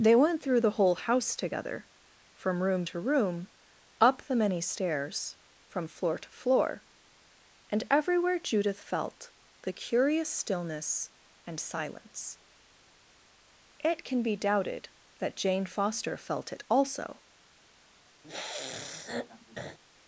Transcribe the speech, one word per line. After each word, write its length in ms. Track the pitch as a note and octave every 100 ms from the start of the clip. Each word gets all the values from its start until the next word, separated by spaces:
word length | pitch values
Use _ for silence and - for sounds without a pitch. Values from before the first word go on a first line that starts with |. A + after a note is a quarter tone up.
They 140 | A3
went 260 | A#3 D#4 E4
through 200 | C4+ B3
the 100 | G#3+
whole 240 | G#3+ F#3
house 400 | F3 - B3 -
together, 500 | - E3 - - - - - - - -
from 300 | - F#3+ F3+
room 240 | F#3+ F#3 F3
to 140 | F3
room, 500 | G#3 D4 G3 E3+ F3+ - - - - -
up 220 | A#3+ C4
the 120 | -
many 280 | B3 G#3 F3+
stairs, 760 | - - F#3 D3 D3 - - - - - -
from 200 | F#3 E3
floor 300 | - E3 -
to 120 | -
floor, 560 | - B3 C4 - - - - - - - - - - -
and 140 | G#3+ -
everywhere 500 | D4 D4+ F4+ F4 F4+
Judith 400 | - G#3 G3+ G3+
felt 520 | - E3+ - - - - - -
the 100 | -
curious 560 | - - A#3 C#4 D#4 D#4
stillness 800 | - - F3+ E3+ D#3 - - - - - - -
and 140 | D#3+
silence. 800 | - E3+ D3+ - - - - - - - - - - - - - - - - - - -
It 280 | D#4 E4+ -
can 160 | B3+
be 160 | A#3 G#3
doubted 500 | G3 G#3 D#3+ E2 - - - -
that 160 | F3+ -
Jane 300 | F#3+ F#3+ F#3+
Foster 500 | - G3+ G#3+ - D#3
felt 380 | - C#3 -
it 100 | - -
also. 500 | B3 C#4 - - - - - - - - - - - - - D3+ - - D#5 - - - - - A#3+ - - - - - - - -